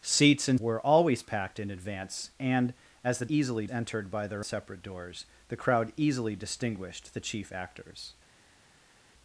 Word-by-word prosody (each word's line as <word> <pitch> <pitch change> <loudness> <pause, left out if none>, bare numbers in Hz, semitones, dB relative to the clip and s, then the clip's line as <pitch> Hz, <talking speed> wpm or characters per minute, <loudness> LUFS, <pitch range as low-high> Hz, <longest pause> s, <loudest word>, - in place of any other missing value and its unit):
Seats 145 -1 +7
and 130 -1 +5
were 115 -1 -2
always 150 -4 +6
packed 100 -3 -5
in 105 -2 -6
advance, 95 0 -8
and, 130 -1 +2 0.3
as 125 0 +1
the 125 - -3
easily 130 -8 +1
entered 115 -5 -5
by 105 +1 -3
their 105 0 -7
separate 95 -4 -7
doors, 90 -3 -11 0.2
the - - -7
crowd 115 -3 +2
easily 125 -8 +1
distinguished 95 -3 -6
the - - -6
chief 100 -3 -6
actors. 90 -1 -11
110 Hz, 150 wpm, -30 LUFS, 95-125 Hz, 0.3 s, Seats